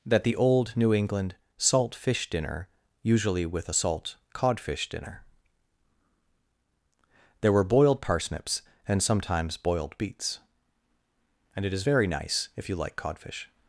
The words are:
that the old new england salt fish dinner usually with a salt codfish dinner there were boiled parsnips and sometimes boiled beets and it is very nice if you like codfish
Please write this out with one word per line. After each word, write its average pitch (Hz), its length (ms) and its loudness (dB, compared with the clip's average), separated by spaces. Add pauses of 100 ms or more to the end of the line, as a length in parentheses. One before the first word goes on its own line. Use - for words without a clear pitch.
that 110 180 4
the 117 120 0
old 127 400 2
new 113 180 4
england 101 420 -2 (220)
salt 127 380 2
fish - 340 -4
dinner 80 380 -6 (340)
usually 104 440 2
with 82 240 -6
a 78 40 -6
salt - 440 -2 (180)
codfish - 560 -2
dinner - 340 -12 (2250)
there 107 100 4
were 101 120 6
boiled 135 380 4
parsnips - 600 -4 (260)
and 98 140 2
sometimes 87 560 0
boiled 82 400 -2
beets - 420 -8 (1160)
and 98 100 -4
it 95 80 -2
is 95 100 -4
very 127 260 2
nice 78 480 -4
if - 140 -10
you 98 60 -2
like 78 200 -6
codfish - 540 -10 (200)